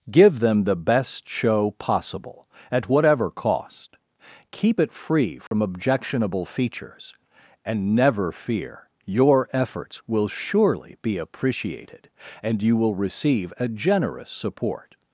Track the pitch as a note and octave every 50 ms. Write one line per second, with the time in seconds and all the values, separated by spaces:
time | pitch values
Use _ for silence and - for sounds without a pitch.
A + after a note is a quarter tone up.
0 | _ B2 G2+ D3+ G3 G#3 D#3 A2+ A2+ A2+ A2 G#2 G2 G2+ F#2+ E2+ D#2+ - A#2 C3
1 | - - - - _ - - - - A#2 A2 G#2+ G#2 G#2 - _ - - G#2+ F#2
2 | - - - F#2+ - - - - _ _ _ - - - B2+ B2+ - G#2 B2+ D3
3 | D#3 D3+ D3+ B2 A2 E2 _ - - A#2 F#2 B1 - - - - - - _ _
4 | _ _ _ _ _ - - - _ _ - - - A3 A3+ - D#3+ - - -
5 | - - D#3+ D#3 B2+ F2 C#2+ B1+ - - A2+ G#2+ G#2+ F#2+ F2+ F2+ - C3 C3 C3
6 | - - - B2 A2 G2 G2 F#2+ E2+ - - - B2+ A#2+ - - - - - -
7 | - - - _ _ _ _ - _ _ _ _ _ G#2 A2+ G#2+ F#2+ G2+ G#2+ A#2+
8 | B2+ C#3+ A#2+ G#2 F#2+ E2+ - - - - A#2 G2 C#2+ B1 - - - _ _ _
9 | _ - F#2+ A#2 C3 C#3+ C#3 C3 B2+ _ - C3 C3 - - F2 - _ - -
10 | _ - A2+ G#2+ G#2 G2+ - - - - - G3+ A3 F3+ A2+ D2+ C2+ E2 - _
11 | - A2+ G2+ F2+ D#2+ - - - - C3 B2 - - G2 C#2+ A1+ - - - -
12 | _ _ _ _ - - - - - A2+ A2+ G2+ G#2 A2+ A#2 A2+ A2+ A2 G2+ F2+
13 | G2 F#2 - - - D3+ C3+ G#2+ F2+ F2 - - B2 A#2+ A2+ G#2 B2 F3+ G3+ G3
14 | C#3 F2 B1+ - A#2+ - - - - G#2 - - C3+ G#2 D#2 - - _ _ _
15 | _ _